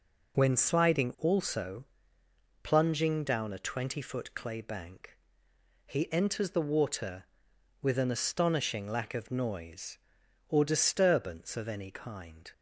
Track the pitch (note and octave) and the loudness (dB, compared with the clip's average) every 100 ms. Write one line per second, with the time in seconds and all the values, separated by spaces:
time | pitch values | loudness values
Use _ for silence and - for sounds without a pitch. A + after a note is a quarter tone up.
0 | _ _ _ - C3+ B2 - E3+ E3+ D3+ | _ _ _ 2 4 4 2 4 4 4
1 | B2 - D#3+ G3 - - F#2 G2+ - _ | 0 0 2 2 0 -6 -6 -10 -14 _
2 | _ _ _ _ _ _ - D#3 E3 D3 | _ _ _ _ _ _ 4 4 4 2
3 | D#3+ D#3 C#3 A#2 A2 F#2+ - - B2+ D3 | 0 0 0 -2 -2 -6 -6 -4 -4 -6
4 | B2 B2+ - - A#2+ A2+ A2 G#2 E2+ F#2 | -6 -8 -8 -10 -8 -8 -6 -8 -8 -14
5 | - _ _ _ _ _ _ _ _ C#3 | -20 _ _ _ _ _ _ _ _ -4
6 | E3+ E3 G3+ - F#3+ F3 D3 D3+ D3 - | 0 0 0 0 0 0 2 2 2 0
7 | G2+ F2+ - _ _ _ _ _ C#3 B2 | -6 -8 -16 _ _ _ _ _ 0 2
8 | B2+ A#2+ - - E3+ D#3+ - G#2+ G2+ A#2 | 0 0 -2 0 2 2 -2 -4 -4 -4
9 | A2+ A#2+ - B2+ A#2+ F#2 E2 E2 - - | -4 -6 -4 -2 -2 -4 -8 -12 -14 -14
10 | _ _ _ _ _ D3+ D3 D#3 - - | _ _ _ _ _ 2 4 2 2 4
11 | F#3 D3+ F#2 E2 - A#2+ A2 G#2 F#2+ - | 4 4 0 -10 -8 -8 -6 -6 -8 -10
12 | A#2+ G2+ E2+ D#2+ E2+ _ | -10 -10 -12 -14 -20 _